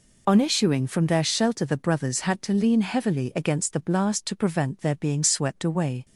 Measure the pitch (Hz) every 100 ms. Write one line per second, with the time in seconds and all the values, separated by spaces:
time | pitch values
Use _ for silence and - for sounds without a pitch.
0 | _ _ - 202 302 - 196 139 131 -
1 | 165 165 156 - 226 233 151 143 - 160
2 | 131 127 180 190 - 202 226 226 190 254
3 | 233 147 127 175 165 151 - 160 - 180
4 | 202 208 - 196 196 165 135 - 156 147
5 | 151 143 151 - 139 - 170 165 156 127
6 | -